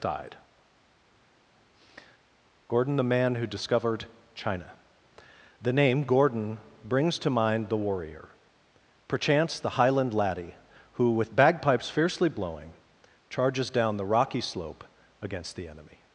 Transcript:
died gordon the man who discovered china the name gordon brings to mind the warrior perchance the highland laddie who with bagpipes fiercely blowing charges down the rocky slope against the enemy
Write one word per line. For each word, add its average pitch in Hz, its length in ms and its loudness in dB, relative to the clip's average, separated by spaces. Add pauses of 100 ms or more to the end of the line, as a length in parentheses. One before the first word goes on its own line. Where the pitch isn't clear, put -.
died 71 340 -6 (2250)
gordon 127 280 2
the 135 80 2
man 123 320 2
who 117 100 -2
discovered 113 600 -2 (280)
china 90 380 -6 (920)
the 120 120 0
name 139 320 4
gordon 123 520 2 (260)
brings 139 360 0
to 156 100 -2
mind 113 400 0
the 113 80 0
warrior 92 520 -6 (800)
perchance 147 520 0
the 107 120 -4
highland 131 440 2
laddie 90 400 -2 (380)
who 120 180 2
with 113 240 0
bagpipes 143 560 4
fiercely 175 360 0
blowing 82 460 -6 (560)
charges 131 400 0
down 110 280 0
the 98 80 -4
rocky 117 360 2
slope 80 420 -10 (380)
against 98 340 -10
the 90 120 -10
enemy 76 340 -20 (140)